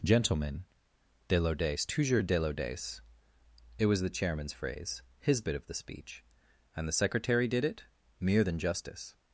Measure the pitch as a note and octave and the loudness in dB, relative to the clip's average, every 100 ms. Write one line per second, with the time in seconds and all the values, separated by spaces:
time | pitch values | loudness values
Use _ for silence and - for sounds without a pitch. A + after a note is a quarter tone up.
0 | G#2+ A#2 A2+ D#2 D2 D2 - _ _ _ | 6 4 4 0 -2 -6 -12 _ _ _
1 | _ _ _ F2 E2 D#2+ D#2+ D2 - - | _ _ _ 2 2 2 0 0 -4 -2
2 | C#3 A#2+ F#2 F2 D#2 D2 B1+ C2 - - | 2 2 2 2 0 -2 -4 -6 -10 -12
3 | - - _ _ - - - - G#2+ G2+ | -18 -20 _ _ -20 -20 -20 0 2 4
4 | F#2 - F2+ D2+ D2 - C2+ - - - | 0 -2 -2 -2 -6 -6 -6 -6 -8 -10
5 | - _ - B2+ F#2+ C#2+ - - - - | -14 _ 0 0 0 -4 -6 -12 -10 -14
6 | - - _ _ _ _ _ - D#2+ - | -14 -18 _ _ _ _ _ -4 -2 2
7 | G2+ A#2 - A#2+ B2 A#2+ D3 - - _ | 2 0 0 0 2 0 0 -4 -18 _
8 | _ _ F#2 G#2 F#2 E2 E2+ E2+ - - | _ _ 2 4 4 2 0 -2 -6 -14
9 | - _ _ | -16 _ _